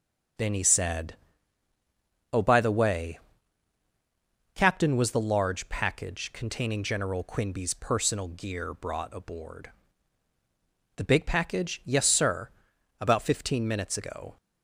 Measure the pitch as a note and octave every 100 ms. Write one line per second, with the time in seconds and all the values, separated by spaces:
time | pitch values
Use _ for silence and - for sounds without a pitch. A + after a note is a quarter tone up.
0 | _ _ _ - A2 G2+ F2+ - F2 E2
1 | E2 - _ _ _ _ _ _ _ _
2 | _ _ _ A#2 G#2 A#2+ A2+ G#2+ A2 F2
3 | E2 E2 _ _ _ _ _ _ _ _
4 | _ _ _ _ _ - F#3+ - D#3+ B2+
5 | A#2+ A#2+ A2 G#2 F#2+ F#2+ - - G2+ -
6 | F#2+ F#2 - - A2+ - A#2 G#2+ G2 G#2+
7 | G2 F#2 - - G#2 F#2+ F#2 - - A2+
8 | - G#2 F2+ E2+ G2+ F2+ E2+ E2+ F2+ D#2+
9 | E2+ G2+ F2+ E2+ D#2+ E2+ - _ _ _
10 | _ _ _ _ _ _ _ _ _ -
11 | G2 C#3+ - F3 E3 F#3 F3 - - C3+
12 | - - C#3 F2 A2 _ _ _ _ _
13 | - A2+ - C3+ - C3 A2 G#2+ F#2 -
14 | - - F#2+ - _ _